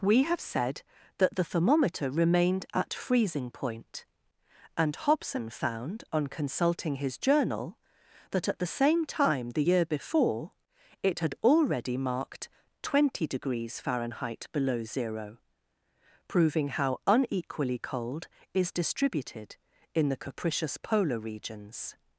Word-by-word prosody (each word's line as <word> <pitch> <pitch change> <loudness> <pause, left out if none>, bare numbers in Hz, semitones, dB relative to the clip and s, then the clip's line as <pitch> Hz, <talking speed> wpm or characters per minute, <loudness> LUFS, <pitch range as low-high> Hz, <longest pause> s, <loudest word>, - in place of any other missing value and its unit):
We 215 +7 +6
have 340 +4 0
said - - -2 0.4
that 190 +2 +4
the 185 - +2
thermometer 180 - +3
remained 175 +5 +3
at 185 - 0
freezing 180 - 0
point, 115 -3 -7 0.7
and 155 -2 +1
Hobson 290 - 0
found 120 - -4
on 155 -2 +1
consulting 155 +2 -1
his 135 -1 -4
journal 285 +2 +2 0.5
that 190 -3 0
at - - -1
the 180 -2 -2
same 315 +4 +4
time 145 - +1
the 150 - +1
year 175 +2 +5
before, 165 - 0 0.5
it 190 -3 +2
had 160 -4 -1
already 235 - +4
marked 130 0 -3 0.3
twenty 280 - +2
degrees 125 -4 -4
Fahrenheit 120 -2 -4
below 130 -6 0
zero, 110 -2 -5 0.9
proving 155 -4 +3
how 135 -2 0
unequally 180 - +2
cold 130 +6 -5 0.2
is 185 -2 +1
distributed 155 - -2 0.4
in 155 -3 +3
the 135 -2 -1
capricious 155 +1 -3
Polar 185 - +1
regions. 110 -1 -8
155 Hz, 120 wpm, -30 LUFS, 125-190 Hz, 0.9 s, We